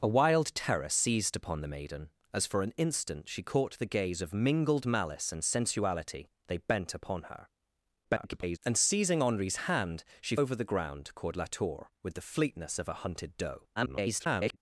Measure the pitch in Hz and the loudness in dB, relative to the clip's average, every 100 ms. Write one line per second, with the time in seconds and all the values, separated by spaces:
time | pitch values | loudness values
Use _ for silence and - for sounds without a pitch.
0 | 110 120 151 160 151 - - 90 71 - | 4 6 6 6 2 -2 0 0 2 2
1 | 123 113 101 - - 78 76 71 71 73 | 4 2 2 -4 -4 -2 -2 -6 -8 -8
2 | 78 _ _ 101 - 101 98 - 165 147 | -10 _ _ -2 2 2 0 2 2 2
3 | - 76 - - - 139 131 - 113 107 | -4 -6 -6 -8 0 0 0 -2 -2 0
4 | 92 87 85 101 127 156 151 147 123 117 | 0 -2 -2 2 2 4 4 2 2 0
5 | 82 73 - 80 - 120 117 - 101 85 | 0 -4 -6 -2 0 2 0 2 0 0
6 | 78 69 - _ - 87 - 110 90 85 | -4 -10 -14 _ -6 -4 0 0 0 -8
7 | - 90 - - - _ _ _ _ _ | -4 -6 -4 -14 -16 _ _ _ _ _
8 | _ 113 - - 90 85 120 113 - 202 | _ -2 -2 -4 -4 -2 0 2 4 4
9 | 190 165 127 107 95 - - 165 90 82 | 4 4 4 4 0 -2 0 0 0 -4
10 | - - - 117 139 120 117 98 80 71 | -10 -12 -2 2 2 0 0 0 0 -6
11 | 71 - 85 90 85 - 92 71 - _ | -12 -6 -4 -4 -6 -2 -2 -2 -12 _
12 | 92 87 - - 151 - 78 - 85 80 | -8 -8 -6 0 0 -2 -8 -6 -4 -4
13 | 92 85 85 - 80 65 _ - 127 131 | -6 -6 -8 -6 -6 -6 _ -4 -2 0
14 | 101 104 170 110 - - | -2 -2 0 0 0 -2